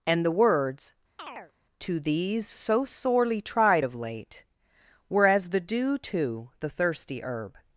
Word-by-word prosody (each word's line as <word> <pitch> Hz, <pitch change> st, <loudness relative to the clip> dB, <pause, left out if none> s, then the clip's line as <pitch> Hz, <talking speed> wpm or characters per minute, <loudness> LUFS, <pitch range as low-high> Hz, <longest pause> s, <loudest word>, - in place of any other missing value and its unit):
And 170 Hz, +1 st, +2 dB
the 165 Hz, -, +3 dB
words, 150 Hz, -, +2 dB, 0.8 s
to 175 Hz, -3 st, -2 dB
these 180 Hz, +9 st, -1 dB
so 225 Hz, +4 st, +1 dB
sorely 245 Hz, -4 st, +1 dB
tried 210 Hz, -, +4 dB
of 125 Hz, -2 st, -3 dB
late, 115 Hz, -2 st, -10 dB, 0.6 s
were 200 Hz, 0 st, +5 dB
as 195 Hz, -2 st, +4 dB
the 195 Hz, +1 st, 0 dB
dew 245 Hz, +10 st, -1 dB
to 125 Hz, -, -4 dB
the 155 Hz, -, -4 dB
thirsty 150 Hz, -6 st, -2 dB
herb. 115 Hz, -5 st, -8 dB
175 Hz, 140 wpm, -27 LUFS, 135-220 Hz, 0.8 s, were